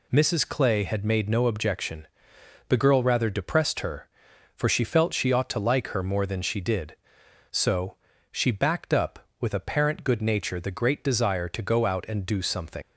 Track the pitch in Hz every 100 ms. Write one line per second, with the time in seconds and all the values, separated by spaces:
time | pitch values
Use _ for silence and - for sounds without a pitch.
0 | _ 131 151 165 - - 131 104 95 107
1 | 107 110 104 113 123 107 110 90 - 80
2 | 76 _ _ - - - _ 120 139 135
3 | 123 120 113 98 - 160 151 - 90 73
4 | - _ - - _ - 117 - 117 160
5 | 170 - 127 123 131 110 104 131 - 98
6 | 92 98 98 95 - 101 92 104 78 -
7 | _ _ - - _ - - 92 92 -
8 | _ _ _ - 135 104 147 170 - 135
9 | 82 - _ _ 113 98 - 147 147 151
10 | - 117 107 104 - 92 98 90 120 147
11 | 143 113 110 92 87 - 98 117 107 95
12 | - 107 90 101 - 95 82 80 -